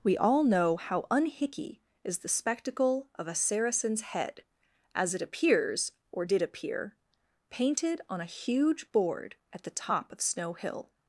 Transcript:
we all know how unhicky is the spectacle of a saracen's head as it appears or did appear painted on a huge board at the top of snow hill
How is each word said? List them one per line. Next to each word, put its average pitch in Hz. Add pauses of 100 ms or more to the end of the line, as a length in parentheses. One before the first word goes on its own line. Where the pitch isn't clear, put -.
we 190
all 269
know 175
how -
unhicky 285 (240)
is 180
the -
spectacle 254
of 160
a 165
saracen's 220
head - (520)
as 180
it 180
appears - (180)
or 180
did 180
appear - (540)
painted 311
on 175
a 170
huge 294
board - (160)
at 180
the -
top -
of -
snow 170
hill - (180)